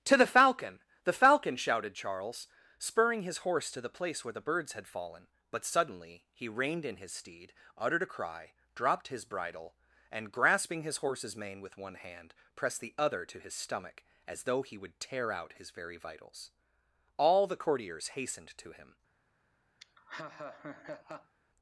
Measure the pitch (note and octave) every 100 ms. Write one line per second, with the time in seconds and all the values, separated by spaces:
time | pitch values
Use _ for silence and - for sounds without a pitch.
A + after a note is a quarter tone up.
0 | - C4+ A#3 B3+ C4+ - A2 F#2 _ _
1 | - F3 C4 C#4+ F3+ B2+ - A2+ G2+ F#2
2 | G#2 F#2+ G2+ - - _ _ _ - -
3 | A#3 A3+ F3+ D#3+ F#3 E3 - C3 A#2+ -
4 | F3+ C#3+ A#2+ G#2+ D3 E3+ D3 A2 F#2+ G2
5 | F2 E2+ F2+ _ _ A#2 - C3+ D3+ F2+
6 | E2 F2 _ _ A#2+ G#2+ C3+ E3+ D3 F#2+
7 | F#2+ - - E2+ F2 - - - A#2 E3
8 | F#3 - F2 E2 D#2+ _ _ - B2 F3+
9 | - B2 - G2 E2+ E2+ E2 _ _ _
10 | _ A2 G#2+ A#2+ C#3+ G3 - E3 D#3 C3+
11 | C#3+ B2+ A#2 G#2+ G#2 G2 F#2+ - G2 F#2
12 | F2+ F2 E2 - _ - C3 - A#2 -
13 | D3 G#2 E2+ F#2+ F2+ - - A2 F2+ -
14 | _ _ - E2+ - C3 C3 G#2 F#2 _
15 | - C3+ A2+ F#2 D#2+ - F2+ - E2+ E2+
16 | D#2+ D#2+ - - - _ _ _ _ _
17 | _ - D3+ F#3+ G3 - - C#3 G2+ D#2+
18 | - C#3+ B2+ - E2 - E2+ E2 C#2 _
19 | _ _ _ _ _ _ _ _ - _
20 | - - D#3 - D3 - D3+ C#3 - D3
21 | - G3+ _ _ _ _